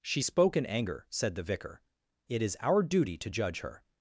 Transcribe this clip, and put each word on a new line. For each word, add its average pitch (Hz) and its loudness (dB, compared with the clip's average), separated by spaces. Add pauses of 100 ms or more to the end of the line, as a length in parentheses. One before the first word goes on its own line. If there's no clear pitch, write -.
"She - -2
spoke 180 4
in 139 2
anger," 92 -2
said 98 -2
the 90 -6
Vicar. 87 -6 (480)
"It 117 -2
is 107 0
our 185 4
duty 165 2
to - -8
judge 104 -2
her." - -12 (180)